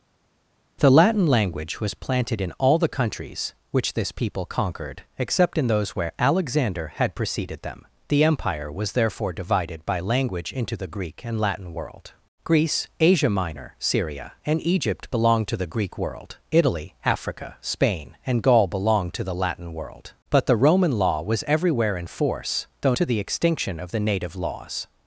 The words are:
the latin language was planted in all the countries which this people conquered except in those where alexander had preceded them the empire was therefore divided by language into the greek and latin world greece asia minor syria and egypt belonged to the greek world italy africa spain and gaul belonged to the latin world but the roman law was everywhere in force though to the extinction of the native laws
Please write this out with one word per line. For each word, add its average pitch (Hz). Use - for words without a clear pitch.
the 139
latin 175
language 92
was 107
planted 127
in 90
all 135
the 160
countries -
which 131
this -
people 98
conquered 82
except -
in 131
those 107
where 85
alexander 131
had 117
preceded 90
them -
the 147
empire 80
was 101
therefore 110
divided 87
by 92
language 104
into 117
the 95
greek 90
and 113
latin 95
world -
greece 160
asia 160
minor 98
syria 80
and 156
egypt 165
belonged 113
to 113
the 87
greek 107
world 73
italy 101
africa -
spain -
and 120
gaul 117
belonged 98
to 117
the 87
latin 90
world -
but 139
the 123
roman 156
law 90
was 107
everywhere 139
in 87
force -
though 127
to 170
the 120
extinction 101
of 90
the 110
native 95
laws -